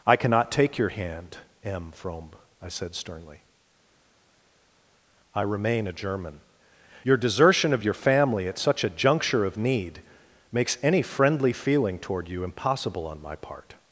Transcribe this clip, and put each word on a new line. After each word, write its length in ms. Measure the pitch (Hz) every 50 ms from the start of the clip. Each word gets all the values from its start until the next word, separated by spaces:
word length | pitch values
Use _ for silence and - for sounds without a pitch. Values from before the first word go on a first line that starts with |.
| _
"I 100 | 117 120
cannot 360 | - - 123 113 113 117 -
take 260 | - - 143 143 -
your 120 | - 113 92
hand, 480 | - 107 92 85 82 82 87 87 - - - _ _ _ -
M. 280 | 101 98 90 85 82
Frombe," 440 | 80 - - 92 85 80 80 78 76 - _ _ _ _
I 100 | - 90
said 260 | - - 92 85 85
sternly. 480 | - - - 85 80 85 78 73 - _ _ _ _ _ _ _ _ _ _ _ _ _ _ _ _ _ _ _ _ _ _ _ _ _ _ _ _ _ _ _ _ _ _ _ _ _ _ _
"I 60 | 104
remain 440 | 104 101 104 101 104 110 117 113 107
a 80 | 95 85
German. 460 | - 104 98 95 98 90 80 73 73 _ _ _ _ _ _ _ _ _ - - - -
Your 120 | 127 135
desertion 560 | 117 120 120 98 117 151 180 180 - - 160
of 120 | 139 117 107
your 100 | 107 95
family 540 | - - 135 135 139 143 135 113 101 92
at 100 | 90 -
such 260 | - - 147 139 - -
a 60 | 104
juncture 560 | 87 - - 135 151 160 - - - 117 101
of 120 | 95 -
need 440 | 107 110 127 135 113 92 82 76 - - - - - _ _ _ _ _ _
makes 260 | - 120 120 - - -
any 220 | - 147 185 180 -
friendly 500 | - - - 139 139 160 143 135 127 120
feeling 460 | - - 139 143 147 123 98 92 87
toward 300 | - - 98 90 85 85
you 140 | 92 90 90
impossible 600 | 92 - - - 131 131 - - 110 90 90 80
on 160 | 80 78 73
my 140 | 76 73 78
part. 400 | - - - 69 67 - _ - _ _ _